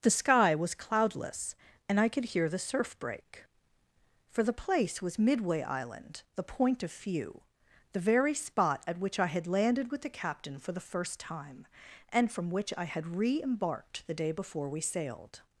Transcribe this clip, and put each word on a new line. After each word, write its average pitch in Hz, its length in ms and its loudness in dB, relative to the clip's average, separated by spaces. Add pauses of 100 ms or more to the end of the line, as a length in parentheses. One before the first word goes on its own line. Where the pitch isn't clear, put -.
The 240 60 8
sky 214 460 6
was 170 180 -2
cloudless, - 800 0 (340)
and 202 120 4
I 226 100 6
could 240 160 0
hear 170 240 2
the 175 80 -2
surf - 400 -2
break. - 460 -10 (880)
For - 100 2
the 220 100 4
place 277 480 0
was 180 200 -4
Midway 214 420 2
Island; 131 640 -8 (120)
the 185 60 -2
point 254 400 0
of 170 100 -4
few - 500 -6 (520)
the 196 60 -2
very 240 340 4
spot 170 540 0
at 175 100 -4
which 190 220 -2
I 185 80 4
had 165 180 -2
landed 233 460 2
with 285 100 -6
the 294 80 -8
captain 147 480 -8
for - 140 -6
the 175 160 -8
first - 320 -4
time, 143 480 -12 (420)
and 240 220 2
from 175 180 -2
which 190 260 -2
I 175 100 -4
had 165 300 -6
re 240 280 0
embarked 202 640 -4
the 160 80 -4
day 160 160 -2
before 147 380 -4
we 151 120 -4
sailed. 135 600 -6 (180)